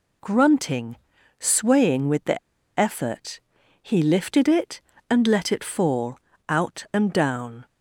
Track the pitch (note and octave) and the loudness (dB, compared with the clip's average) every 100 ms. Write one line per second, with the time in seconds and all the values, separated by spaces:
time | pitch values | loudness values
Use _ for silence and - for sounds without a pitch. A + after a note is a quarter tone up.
0 | _ _ - G#3+ D4 D4 - C3 A#2 A#2 | _ _ -2 2 4 4 0 -6 -6 -14
1 | _ _ _ _ - - A3 C#4 A3 C3 | _ _ _ _ -2 0 2 4 4 2
2 | C#3+ D3 - - _ _ _ - G#3 - | 0 -2 -2 -6 _ _ _ -2 -2 -2
3 | A#2+ F#2+ - - _ _ _ _ - G3 | -6 -8 -12 -18 _ _ _ _ -2 0
4 | D3+ F3+ - C#4+ C#4 E4+ - - _ _ | 2 2 2 2 4 2 -2 -14 _ _
5 | _ A#3+ A3+ G#3+ - G#3 - - E3+ B2 | _ 0 2 0 0 -6 -6 -2 0 0
6 | A#2+ B2+ _ _ - D3+ F3 - - G3+ | -4 -10 _ _ -4 -2 -2 -8 -6 -2
7 | G#3 F3+ C#3+ B2 A#2+ A#2 - _ | 0 0 0 -2 -8 -14 -20 _